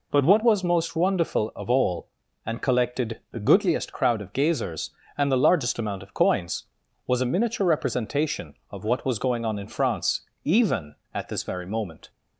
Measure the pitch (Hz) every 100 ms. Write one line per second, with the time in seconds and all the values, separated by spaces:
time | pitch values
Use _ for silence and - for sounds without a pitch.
0 | _ 143 135 214 233 202 175 175 - 165
1 | 185 190 165 120 107 - 101 131 104 87
2 | - _ _ _ - 117 - 123 123 -
3 | 113 110 _ 110 104 196 196 135 - -
4 | 127 113 95 - 151 143 98 80 - _
5 | - - 143 131 147 175 123 - 107 98
6 | 98 - 190 135 87 - - _ _ _
7 | - 123 123 165 226 - 185 151 131 127
8 | 107 139 151 - 82 - _ 98 107 127
9 | 135 117 131 120 113 104 101 - 131 101
10 | - - _ _ 139 208 208 107 76 -
11 | _ 101 - 104 - 92 90 110 98 78
12 | - _ _